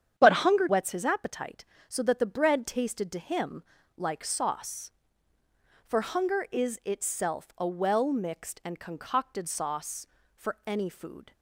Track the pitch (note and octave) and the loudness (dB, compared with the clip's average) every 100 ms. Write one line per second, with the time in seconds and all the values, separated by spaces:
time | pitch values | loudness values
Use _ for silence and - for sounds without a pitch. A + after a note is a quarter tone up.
0 | _ _ A#3+ F3+ F4 G4+ F4+ F#3+ - F3+ | _ _ 8 10 4 4 4 2 0 -4
1 | B3 G4 - - - - - _ _ - | -2 -4 -6 -10 -12 -12 -20 _ _ -2
2 | A#3 B3 A3 B3 D4+ C#4+ A#3 B3 A#3+ - | 0 2 0 2 4 4 0 -2 -2 -4
3 | F#3+ F3 - E4+ D#3+ D#3 _ _ _ - | -6 -6 -4 -2 -2 -6 _ _ _ -6
4 | F3 D#3 - - A#3 - - - - _ | -4 -4 -6 -2 -2 -2 -8 -12 -14 _
5 | _ _ _ _ _ _ _ _ _ A3+ | _ _ _ _ _ _ _ _ _ -2
6 | - F4+ F#4 G4 - B3+ B3 A3+ - B3 | 0 0 0 0 -2 -2 -2 -2 -6 -4
7 | - - F3+ D3 - - F3 F3 F#3+ G#3+ | -4 -2 -4 -4 -10 -6 -4 0 2 2
8 | C#4 C4 F3 E3 - - F3 F3 - D#3+ | 2 0 -2 -6 -12 -10 -10 -10 -10 -12
9 | - B3+ C4 - F3 - D3+ D3+ - - | -2 -2 -2 -8 -8 -6 -4 -4 -8 -12
10 | - _ _ _ A3 - - G#3 F#3 - | -14 _ _ _ -8 -8 -6 -4 -4 -8
11 | E3+ - - _ | -14 -14 -20 _